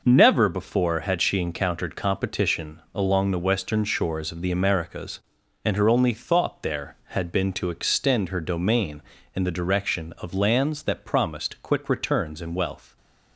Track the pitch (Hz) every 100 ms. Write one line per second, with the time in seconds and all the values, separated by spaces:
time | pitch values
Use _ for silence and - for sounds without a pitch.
0 | 123 131 247 165 104 87 - 101 87 82
1 | 101 90 - 98 87 85 95 87 85 -
2 | 98 98 - - 92 - 78 85 _ -
3 | 95 95 98 90 90 95 - 107 104 -
4 | 87 80 78 85 90 87 95 95 82 82
5 | 82 - _ _ _ _ 107 98 104 123
6 | 127 110 - 170 156 - 80 73 71 -
7 | _ - 87 95 95 92 90 85 - -
8 | 143 120 92 92 78 85 92 120 85 73
9 | - - - 95 92 87 87 98 - -
10 | 80 - 87 95 101 120 143 151 - 95
11 | - 135 95 78 - - - 143 - 127
12 | - 135 78 78 82 85 80 71 - _
13 | _ _ _